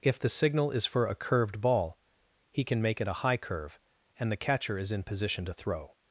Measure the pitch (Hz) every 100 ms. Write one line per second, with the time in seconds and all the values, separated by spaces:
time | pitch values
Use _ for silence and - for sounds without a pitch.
0 | 139 - 123 - 156 151 147 131 - 127
1 | 110 101 - 123 110 104 123 117 82 -
2 | _ _ _ _ _ - 131 117 113 110
3 | 101 90 127 123 - 85 73 - _ _
4 | _ - 113 104 - 135 - 98 98 104
5 | - 98 101 - 87 85 - 82 76 _
6 | _